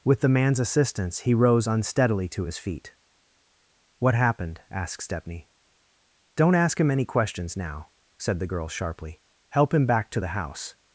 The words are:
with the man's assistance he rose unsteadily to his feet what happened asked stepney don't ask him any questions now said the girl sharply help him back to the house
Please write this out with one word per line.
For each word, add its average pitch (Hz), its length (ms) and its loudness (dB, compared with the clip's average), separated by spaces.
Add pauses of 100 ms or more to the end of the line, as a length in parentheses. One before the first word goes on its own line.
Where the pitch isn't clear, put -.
with 113 180 2
the 143 80 4
man's 131 300 4
assistance 117 600 -2
he 123 140 0
rose 117 340 4
unsteadily 110 640 0
to - 140 -6
his 82 140 -6
feet - 380 -10 (1040)
what 123 160 2
happened 113 540 0
asked - 340 -8
stepney 85 440 -10 (880)
don't 170 200 4
ask 170 240 2
him 151 120 4
any 135 140 0
questions 98 500 -2
now 78 340 -8 (280)
said 95 220 -4
the 90 80 -4
girl 82 220 -6
sharply 80 540 -8 (280)
help 143 240 2
him 143 120 4
back 117 260 0
to 110 100 -2
the 92 80 -4
house 85 480 -8 (180)